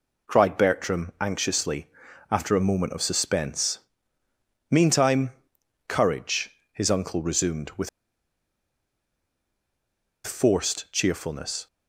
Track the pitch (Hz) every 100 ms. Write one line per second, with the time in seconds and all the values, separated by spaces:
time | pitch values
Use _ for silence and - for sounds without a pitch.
0 | _ _ - 117 98 - 98 - - 90
1 | 87 _ 101 92 - - 87 73 - _
2 | - - _ 101 - 101 95 95 90 85
3 | - - - 90 71 - - - _ _
4 | _ _ _ _ _ _ _ 151 165 143
5 | 131 131 131 - _ _ _ _ - -
6 | 104 67 - - - _ _ - 101 95
7 | 90 87 82 78 90 80 73 - 92 _
8 | _ _ _ _ _ _ _ _ _ _
9 | _ _ _ _ _ _ _ _ _ _
10 | _ _ - - 123 92 - - - -
11 | 98 82 85 71 - - - _